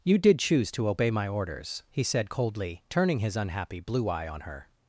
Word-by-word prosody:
"You 190 +3 +6
did 205 0 +7
choose 140 - +3
to 115 -3 -2
obey 115 +3 +2
my 105 -2 -1
orders," 100 -6 -5
he - - -1
said 120 -5 0
coldly, 100 -8 -4
turning 175 -7 +2
his 110 0 -2
unhappy 95 -3 -5
blue 115 +3 -1
eye 80 -2 -3
on 75 -1 -10
her. - - -13
105 Hz, 210 wpm, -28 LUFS, 95-125 Hz, -, did